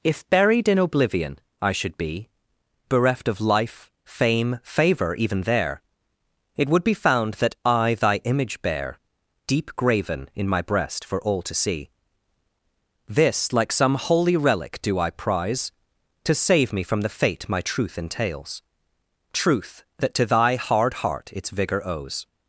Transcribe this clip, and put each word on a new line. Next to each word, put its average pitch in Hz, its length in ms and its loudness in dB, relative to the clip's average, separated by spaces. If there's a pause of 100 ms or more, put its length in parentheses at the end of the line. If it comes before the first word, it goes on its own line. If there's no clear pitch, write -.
If - 280 -2
buried 214 360 4
in 196 120 4
oblivion 113 580 0 (240)
I 98 120 0
should 92 240 -6
be, 85 320 -6 (600)
Bereft 127 400 2
of 98 100 -4
life, 107 500 0 (140)
fame, 117 600 0
favour, 151 520 0
even 101 280 -2
there 87 380 -2 (760)
It 139 120 0
would 175 140 4
be 220 120 2
found 117 400 0
that - 280 0
I 117 320 2
thy 104 280 2
image 131 380 -2
bear 69 380 -4 (460)
Deep - 300 -2
graven 95 600 0
in 98 120 -4
my 92 140 0
breast 90 440 -4
for - 160 -4
all 101 220 -2
to - 100 -8
see. 78 380 -4 (1160)
This 135 460 0
like 117 200 2
some 135 240 2
holy 170 400 2
relic 123 460 0
do 98 160 0
I 85 120 0
prize 98 600 -4 (520)
To 160 100 2
save 147 380 2
me 98 100 -2
from 104 200 -2
the 104 140 -6
fate - 340 -2
my 92 100 0
truth - 380 -4
entails, 85 640 -6 (720)
Truth - 500 0 (140)
that - 160 -2
to 127 100 2
thy 117 320 4
hard 120 380 2
heart - 400 -6
its - 160 -8
vigour 95 360 -2
owes. 76 400 -8 (220)